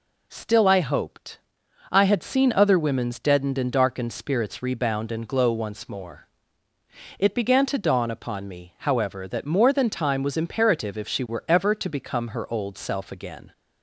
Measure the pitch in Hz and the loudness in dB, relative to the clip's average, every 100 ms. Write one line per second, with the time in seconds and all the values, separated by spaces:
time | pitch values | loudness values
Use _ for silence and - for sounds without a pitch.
0 | _ _ _ - - 226 196 190 131 139 | _ _ _ -18 2 4 6 4 4 -2
1 | 82 - - - _ _ _ _ - 190 | -2 -10 -18 -18 _ _ _ _ 0 2
2 | 196 202 - 262 262 175 202 185 151 131 | 4 2 0 0 2 4 4 4 2 0
3 | 120 120 147 143 139 131 123 131 131 127 | -2 -2 2 2 2 0 0 2 2 2
4 | 120 - - 131 107 - 127 123 120 107 | -6 -6 -4 -2 -2 -4 -4 -2 0 -2
5 | 110 113 113 131 123 113 107 104 - 101 | -4 -6 -2 2 2 0 -4 -8 -12 -12
6 | 90 76 _ _ _ _ _ _ _ - | -12 -16 _ _ _ _ _ _ _ -20
7 | - - 202 - 220 262 277 262 165 127 | -20 -2 0 0 2 2 2 0 2 2
8 | 117 113 - 101 98 90 87 _ 151 127 | 0 -4 -6 -6 -8 -12 -14 _ -2 0
9 | 101 95 95 117 143 175 240 277 240 - | 0 -4 -6 -6 -2 2 2 2 -2 0
10 | 151 135 139 151 170 - 226 165 104 101 | -2 0 -2 -2 -4 0 2 2 -2 -6
11 | 104 - 120 117 - 170 202 214 175 143 | -6 -6 -4 -6 2 2 2 -2 -4 -6
12 | - 127 117 117 - 113 101 98 - 98 | -4 -4 -4 -6 -4 -4 -4 -8 -6 -6
13 | - 95 90 78 85 _ _ _ | -6 -10 -10 -12 -16 _ _ _